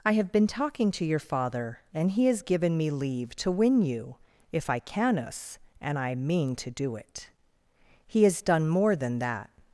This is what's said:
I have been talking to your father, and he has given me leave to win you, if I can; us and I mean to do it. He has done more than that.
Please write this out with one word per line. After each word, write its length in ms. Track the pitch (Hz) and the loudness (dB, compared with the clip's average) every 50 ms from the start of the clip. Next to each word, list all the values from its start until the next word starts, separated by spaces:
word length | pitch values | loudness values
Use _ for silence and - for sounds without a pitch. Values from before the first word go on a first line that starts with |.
| _ | _
I 100 | 214 214 | 2 2
have 180 | 214 202 180 | 2 0 2
been 160 | - 214 214 | 4 2 2
talking 440 | 208 - 233 285 294 - - 226 202 | 4 2 -2 -4 -4 -2 0 0 0
to 140 | 180 - 175 | 0 0 -2
your 140 | 156 156 151 | 0 0 -2
father, 600 | - - 143 131 127 123 123 120 120 113 117 - _ _ - | -2 -2 -2 -2 -2 -2 -4 -6 -8 -8 -10 -14 _ _ -4
and 180 | 160 165 190 | -2 0 0
he 140 | 190 226 254 | 2 2 2
has 160 | 254 240 208 | 2 2 0
given 380 | - - 180 170 175 170 165 160 | 0 -2 0 2 2 0 2 0
me 120 | 156 151 | 0 0
leave 460 | 143 139 139 135 131 123 123 117 - | -2 -2 -2 -4 -4 -4 -6 -8 -10
to 160 | - - 190 | -4 -4 -2
win 300 | 180 185 220 247 269 247 | 2 2 4 4 4 4
you, 340 | 196 135 120 113 113 131 123 _ - _ _ _ _ _ | 2 2 0 -4 -8 -12 -16 _ -20 _ _ _ _ _
if 180 | - 165 - - | -6 -4 -2 -2
I 100 | 127 120 | -4 -4
can; 380 | _ - - 202 226 254 233 151 | _ -6 -2 0 0 2 0 0
us 400 | 117 110 - - - - - - - - _ - | -2 -6 -12 -14 -14 -16 -18 -20 -20 -20 _ -10
and 180 | - 143 147 139 | -6 -4 -4 -4
I 160 | 127 127 127 | -4 -4 -4
mean 420 | 127 131 147 175 180 147 131 127 | -4 -2 0 0 0 0 -2 -4
to 140 | - - 127 | -6 -8 -10
do 260 | 120 - 139 135 113 | -6 -4 -4 -4 -4
it. 340 | 104 - _ _ - - - _ _ _ _ _ _ _ _ _ _ _ _ - _ _ | -8 -12 _ _ -18 -18 -18 _ _ _ _ _ _ _ _ _ _ _ _ -20 _ _
He 180 | - - 220 214 | -2 4 6 6
has 180 | 202 170 - | 6 4 2
done 260 | - - 170 160 156 156 | 2 2 2 4 4 2
more 280 | 165 185 202 214 202 | 2 2 4 2 2
than 220 | 147 131 120 120 120 | 0 0 -2 -2 -2
that. 320 | 123 123 117 101 113 - _ - - _ | -2 -4 -4 -6 -10 -14 _ -20 -20 _